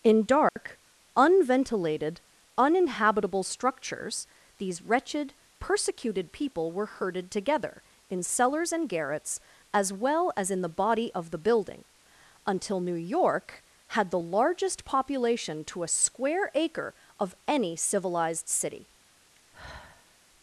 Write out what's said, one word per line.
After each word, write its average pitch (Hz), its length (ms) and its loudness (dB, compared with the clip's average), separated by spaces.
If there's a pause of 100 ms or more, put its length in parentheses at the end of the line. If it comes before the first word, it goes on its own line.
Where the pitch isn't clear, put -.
In 220 220 8
dark, 262 540 2 (360)
unventilated, 240 1040 4 (360)
uninhabitable 214 880 2
structures - 800 -6 (320)
these 185 240 -6
wretched, 269 520 -2 (260)
persecuted 220 720 -4
people 165 400 -6
were 202 140 -4
herded 185 440 -6
together, 214 520 -4 (280)
in 185 120 -4
cellars 294 500 0
and 330 160 -2
garrets, 151 520 -6 (340)
as 196 180 2
well 294 460 0
as 190 120 -2
in 185 120 0
the 170 80 -2
body 220 440 0
of 165 180 -6
the 175 60 -6
building, 214 460 0 (640)
until 190 340 -2
New 180 140 -2
York 185 680 0 (260)
had 202 220 0
the 185 80 0
largest 226 680 0
population 233 800 -2
to - 180 -8
a 160 60 -6
square 311 680 -2
acre 285 400 -2 (240)
of 190 160 -4 (140)
any 226 260 0
civilized 170 720 -2
city. - 420 -4 (1500)